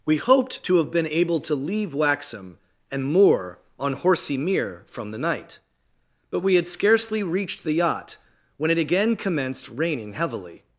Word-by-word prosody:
We 155 0 +2
hoped 260 - +2
to 180 -1 +3
have 160 -2 0
been 165 -2 0
able 165 +1 +1
to 160 -2 -1
leave 175 +5 -4
Waxham 145 - -1 0.3
and 135 -1 -4
moor 135 - +3 0.2
on 140 0 -2
Horsey 160 -2 +2
Mere 130 - -2
from 110 -3 -10
the 110 - -9
night, - - -4 0.7
but - - -2
we 190 0 +3
had 175 -1 +3
scarcely 220 +3 +3
reached 190 0 -1
the 155 -2 -1
yacht 170 0 -1 0.4
when 155 +3 -1
it 165 - +3
again 195 +8 +2
commenced 135 -9 -3
raining 125 -5 -4
heavily. 100 - -6
160 Hz, 165 wpm, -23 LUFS, 135-185 Hz, 0.7 s, to